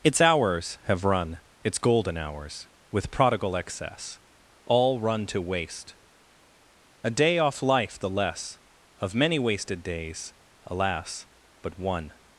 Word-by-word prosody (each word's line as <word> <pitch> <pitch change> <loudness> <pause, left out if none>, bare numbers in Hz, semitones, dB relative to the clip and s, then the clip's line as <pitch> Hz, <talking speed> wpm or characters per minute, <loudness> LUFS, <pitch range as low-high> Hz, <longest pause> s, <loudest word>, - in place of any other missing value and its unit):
Its 155 -3 +6
hours 145 - +5
have 100 -4 0
run, 90 -4 +1 0.3
Its - - 0
golden 115 -7 +2
hours, 75 -2 -9 0.2
with - - -3
prodigal - - +3
excess, - - -7 0.5
All 125 +1 +4
run 110 -2 -1
to 100 - -2
waste. 90 -2 -5 1.1
A 110 - 0
day 155 +8 +5
off 145 -4 +2
life 130 -5 +2
the 100 - -3
less; 100 +1 -3 0.4
Of 100 0 -4
many 150 +6 +4
wasted 100 -7 -2
days, 80 -3 -7 0.3
alas, 95 +1 -3 0.3
but - - -9
one! 90 -5 -4
100 Hz, 130 wpm, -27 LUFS, 90-125 Hz, 1.1 s, Its